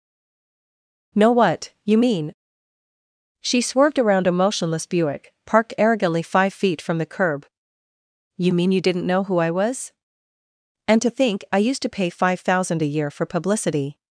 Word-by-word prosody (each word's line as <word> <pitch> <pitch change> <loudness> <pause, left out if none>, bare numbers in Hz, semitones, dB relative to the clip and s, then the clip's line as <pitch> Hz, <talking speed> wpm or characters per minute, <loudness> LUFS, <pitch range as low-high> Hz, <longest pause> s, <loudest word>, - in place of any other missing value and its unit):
"Know 215 +3 +6
what? 235 -3 +2
You 215 +1 +4
mean" 195 -10 0 1.1
she 250 -1 +1
swerved 275 +4 +2
around 195 -6 +3
a 180 - +4
motionless 175 -3 -1
Buick, 165 -6 -3
parked 220 +1 +2
arrogantly 195 -7 +2
five 190 +1 +1
feet 190 -6 -2
from 175 -3 -3
the 160 - -3
curb 155 -5 -2 0.9
"you 180 0 0
mean 175 +2 +2
you 190 -1 +2
didn't 180 0 -1
know 185 +2 +1
who 190 -3 -2
I 165 0 +1
was? 220 +9 -3 1.0
And 220 +1 +5
to 240 - +1
think 235 -5 -1
I 195 - +3
used 260 +6 0
to 255 - -5
pay 185 -3 -1
five 185 0 0
thousand 185 -3 0
a 145 -2 -1
year 150 -1 -3
for 165 +2 -5
publicity." 170 -6 -3
185 Hz, 160 wpm, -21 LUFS, 170-215 Hz, 1.1 s, Know